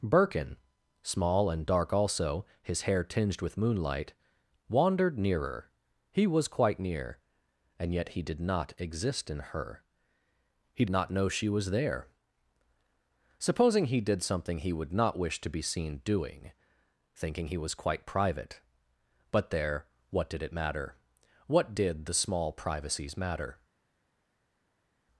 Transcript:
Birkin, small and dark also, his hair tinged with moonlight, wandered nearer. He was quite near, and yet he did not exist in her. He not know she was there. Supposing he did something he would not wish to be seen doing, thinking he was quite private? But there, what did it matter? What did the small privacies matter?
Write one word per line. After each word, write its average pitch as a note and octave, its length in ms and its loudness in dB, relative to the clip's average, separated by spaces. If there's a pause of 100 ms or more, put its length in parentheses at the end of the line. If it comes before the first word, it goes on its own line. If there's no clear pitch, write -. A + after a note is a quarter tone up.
Birkin, A2 540 2 (460)
small F#2+ 460 2
and E2 160 -2
dark F2+ 280 2
also, G2 520 0 (180)
his E2+ 180 -2
hair F#2+ 220 2
tinged G#2 380 0
with E2+ 160 -4
moonlight, E2+ 560 0 (540)
wandered F3 520 2
nearer. D2 500 0 (420)
He G3+ 140 4
was E3 220 4
quite A2 320 2
near, D#2 400 -4 (580)
and F2 160 0
yet E2+ 160 0
he F2 140 -4
did D#2 160 -4
not E2+ 400 -2
exist F2+ 500 -4
in D2 100 -4
her. C2+ 440 -8 (920)
He B2+ 160 2
not F#2 220 2
know G2 180 2
she G#2+ 200 -2
was G2+ 220 0
there. G2 380 0 (1300)
Supposing G#3 480 6
he B2 140 2
did G2+ 200 2
something F2 380 -2
he F2+ 140 0
would D#2 200 -2
not G#2+ 240 2
wish F2 240 -2
to - 80 -6
be D#2+ 120 -4
seen D#2 440 -4
doing, F2 460 -2 (640)
thinking E2 320 -4
he F2 100 -4
was D#2+ 180 -4
quite - 300 -2
private? F#2 560 -2 (680)
But G#2+ 180 0
there, D2+ 380 -2 (240)
what F2+ 180 0
did D#2 140 -6
it D#2+ 100 -8
matter? D2 440 -4 (500)
What D#3 260 2
did F2 320 0
the F2+ 80 -4
small E2+ 400 0
privacies D2+ 640 -6
matter? E2+ 420 -4 (1600)